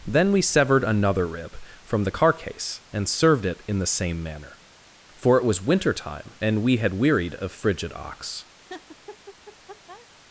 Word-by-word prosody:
Then 175 +7 +3
we 195 -1 +4
severed 135 -6 +4
another 100 -5 +1
rib 85 -1 -12 0.3
from 105 -3 -2
the 95 - -2
carcase, - - -1
and 100 -2 -2
served 155 -9 +4
it 90 -3 -5
in 100 -2 -3
the 90 - -3
same 85 -2 -1
manner. 75 -3 -13 0.5
For 125 0 +3
it - - -4
was 105 -6 +1
winter 175 - +1
time - - -11
and 110 0 0
we 125 +1 +3
had 105 -4 -1
wearied 140 +10 +1
of - - -8
frigid - - -3
ox. - - -10
105 Hz, 155 wpm, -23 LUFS, 95-135 Hz, 0.5 s, we